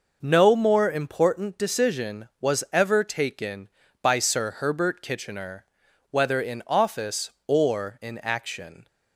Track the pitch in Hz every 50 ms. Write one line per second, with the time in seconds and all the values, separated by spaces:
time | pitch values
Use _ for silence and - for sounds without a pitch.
0 | _ _ _ _ - 139 160 170 185 208 233 226 220 220 214 214 214 202 151 151
1 | 147 143 - - 165 180 - - 196 208 185 - 202 196 - - 247 247 165 131
2 | 117 107 104 107 110 _ _ _ 127 139 143 127 - _ - 165 196 190 214 214
3 | 208 - - - 147 131 - - 110 101 101 98 98 _ _ _ _ _ _ _
4 | - 127 127 123 - - - 127 113 110 110 - 139 143 151 147 175 180 175 -
5 | - - 131 113 - - 104 98 95 92 95 95 _ _ _ _ _ _ _ _
6 | _ _ - 139 139 127 135 131 113 120 120 117 - - 143 190 226 214 - -
7 | 107 107 - - - - _ _ _ - 139 156 156 135 113 104 101 101 107 _
8 | 113 117 117 - - 113 117 117 - - - - 87 82 82 85 - _ _ _
9 | _ _ _